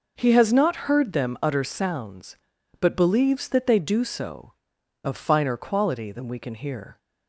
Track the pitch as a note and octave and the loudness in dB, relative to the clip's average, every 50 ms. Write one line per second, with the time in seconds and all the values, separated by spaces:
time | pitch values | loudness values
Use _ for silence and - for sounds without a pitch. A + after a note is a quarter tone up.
0 | _ _ _ - - A#3+ A#3 A#3+ A#3 G#3 A#3 C4 D4 E4+ E4+ - - - C#4+ D4 | _ _ _ 0 2 6 6 6 6 6 6 4 4 4 0 -4 -2 0 2 2
1 | C#4+ G#3+ D#3+ D3+ B2+ B2 B2 - - D3+ C#3+ C#3 C3 - - - G3 F#3 E3+ C#3 | 2 2 0 -2 -2 -2 -2 -2 -2 0 0 -2 -4 -4 -6 -4 -4 -4 -2 -4
2 | A2+ G2+ F#2+ F#2 - - - _ _ _ _ _ _ _ _ _ - E3+ - - | -8 -10 -12 -16 -18 -20 -20 _ _ _ _ _ _ _ _ _ 0 0 2 2
3 | F3+ F3 F#3+ A#3+ C4+ C4+ C4+ - - - - B3+ B3+ - A3+ G#3 D#3 C#3 G3+ A3+ | 2 4 4 4 2 2 0 -2 -4 -2 -2 0 2 4 2 2 2 0 -2 -2
4 | B3 - - - B2+ F2 C#2+ C2 - - _ _ _ _ _ _ _ _ _ _ | -2 -4 -6 -8 -8 -8 -8 -12 -16 -20 _ _ _ _ _ _ _ _ _ _
5 | - C3+ C3 - - - D3+ D3+ D3 C3+ B2 - - - G3+ G3 G#3+ F#3 C3 A#2 | -6 -6 -6 -6 0 0 2 2 2 -2 -4 -6 -6 -4 -2 -2 0 -2 -2 -4
6 | A2 G#2 G2 A#2+ C3 A#2 A#2+ A#2+ - C3 A2+ G#2+ C3+ C#3+ C3 A2 G2 - - _ | -8 -10 -10 -10 -8 -8 -10 -8 -8 -10 -10 -8 -8 -8 -8 -8 -10 -14 -20 _
7 | _ _ _ _ _ | _ _ _ _ _